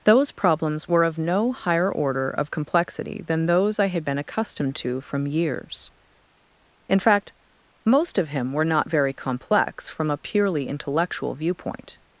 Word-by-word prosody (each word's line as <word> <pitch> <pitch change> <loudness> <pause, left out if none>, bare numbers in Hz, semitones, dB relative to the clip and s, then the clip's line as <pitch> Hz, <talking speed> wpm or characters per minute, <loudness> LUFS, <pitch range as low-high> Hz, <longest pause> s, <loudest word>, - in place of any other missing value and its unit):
Those 255 +7 +6
problems 155 -4 0
were 170 -1 +5
of 165 -1 0
no 185 +9 +1
higher 180 -6 +1
order 135 -2 0
of 150 +1 -3
complexity 170 +6 -2
than 165 0 0
those 190 +5 +3
I 200 - +5
had 175 -4 -2
been 140 -2 -2
accustomed 145 -3 -3
to 125 +1 -3
from 140 +1 -4
years, 155 -2 -1 1.0
in 195 - +6
fact, 205 0 +4 0.5
most 275 +7 +3
of 185 -5 +2
him 135 -3 -3
were 155 +3 +1
not 160 -2 +2
very 140 -4 +2
complex 130 - -1
from 155 -1 -2
a 145 - 0
purely 190 -10 0
intellectual 150 +4 -2
viewpoint. 170 +5 -5
160 Hz, 155 wpm, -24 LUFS, 145-195 Hz, 1.0 s, Those